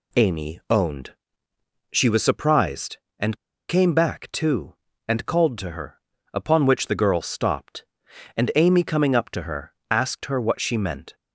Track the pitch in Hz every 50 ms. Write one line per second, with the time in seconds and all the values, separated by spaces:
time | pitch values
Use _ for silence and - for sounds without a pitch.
0 | _ _ _ 123 113 95 85 78 76 76 82 - _ _ 113 107 90 80 73 67
1 | 65 - _ _ _ _ _ _ _ _ _ _ _ _ _ _ _ _ - -
2 | - 120 104 110 - 139 123 - - 151 156 139 98 78 69 - - - - _
3 | _ _ _ _ 101 107 107 _ _ _ _ _ _ - - 180 185 180 151 165
4 | 170 139 82 - - - - - 156 156 139 95 71 - _ _ _ _ _ _
5 | _ - 113 113 - - 160 175 170 151 123 98 95 90 80 85 76 67 _ _
6 | _ _ _ _ _ _ - - - - 160 160 143 131 131 - - - 107 87
7 | 107 101 92 85 - - - - - 101 78 67 _ _ _ - _ _ _ _
8 | _ _ - - - - _ - 120 - - 151 165 180 180 180 170 - 160 151
9 | 147 139 131 120 - - - 95 78 80 76 71 69 - _ _ _ _ 110 110
10 | 127 - - _ - - 139 131 113 107 - - - - 120 110 101 87 71 69
11 | 71 - _ _ _ _